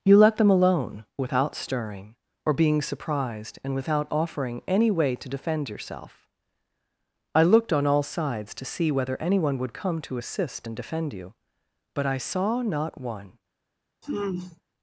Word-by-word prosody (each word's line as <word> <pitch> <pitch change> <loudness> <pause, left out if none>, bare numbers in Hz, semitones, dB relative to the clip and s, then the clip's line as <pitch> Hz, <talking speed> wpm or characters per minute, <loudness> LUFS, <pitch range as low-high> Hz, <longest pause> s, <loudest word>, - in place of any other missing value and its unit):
You 200 0 +10
let 215 +1 +9
them 215 -2 +6
alone 180 - +3
without 135 +1 0
stirring, 110 -4 -6 0.3
or 150 - +3
being 150 0 +3
surprised 130 -8 -4
and 135 0 -3
without 150 +2 -1
offering 145 -6 -2
any 210 +5 +4
way 160 -10 +2
to 130 - -12
defend 145 +1 -3
yourself. 105 - -11 1.1
I 160 - +8
looked 225 +6 +6
on 145 -2 +3
all 145 0 +4
sides 140 - -4
to 130 - -9
see 160 +4 0
whether 130 -2 0
anyone 160 -6 +1
would 125 -2 -4
come 165 - -3
to 130 -4 -6
assist 125 - -4
and 115 -1 -7
defend 160 -5 -4
you; 95 +1 -11 0.6
but 140 - -1
I 135 -1 0
saw 195 - -1
not 155 - -3
one." 105 -7 -9
145 Hz, 155 wpm, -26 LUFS, 125-165 Hz, 1.1 s, You